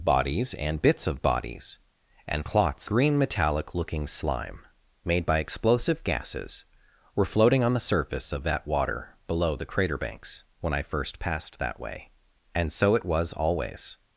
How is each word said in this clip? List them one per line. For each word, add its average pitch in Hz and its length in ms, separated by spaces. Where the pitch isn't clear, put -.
Bodies, 73 520
and 76 260
bits - 240
of 73 160
bodies, 60 560
and 76 180
clots 90 420
green 143 300
metallic 76 580
looking 78 320
slime, 57 520
made 85 220
by 80 140
explosive 120 640
gases, - 600
were 101 120
floating 123 380
on 123 100
the 120 60
surface - 520
of 71 120
that 76 220
water 69 500
below 85 280
the 71 100
crater 85 320
banks - 460
when 78 120
I 71 80
first - 380
passed - 400
that 60 200
way, - 300
and 82 160
so 101 240
it - 80
was 85 300
always. 78 640